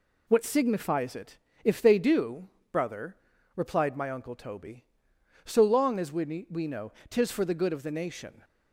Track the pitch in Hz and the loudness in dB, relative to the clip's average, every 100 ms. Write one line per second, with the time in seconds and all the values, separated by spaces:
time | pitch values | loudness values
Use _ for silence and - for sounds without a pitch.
0 | _ _ _ 226 - 294 240 208 - 147 | _ _ _ 2 4 0 2 0 0 -2
1 | 127 113 - - _ _ 233 - 226 208 | -2 -8 -16 -20 _ _ -2 4 6 6
2 | 196 320 117 135 185 _ _ 175 120 104 | 4 2 0 -8 -16 _ _ -2 0 -4
3 | 147 - _ _ _ - 170 175 147 131 | -12 -14 _ _ _ -8 -2 2 0 -2
4 | 139 131 123 120 120 104 92 127 _ _ | -6 -8 -10 -12 -12 -12 -12 -18 _ _
5 | _ _ _ _ - 233 214 240 269 208 | _ _ _ _ 0 4 6 6 2 0
6 | 156 160 156 160 - 165 160 120 110 - | -4 -4 -4 -6 -8 -6 -6 -6 -10 -14
7 | - 240 240 - 185 170 185 151 156 156 | -6 -2 -2 0 -2 0 -2 -2 -6 -6
8 | 170 - - - _ _ _ | -8 -10 -16 -18 _ _ _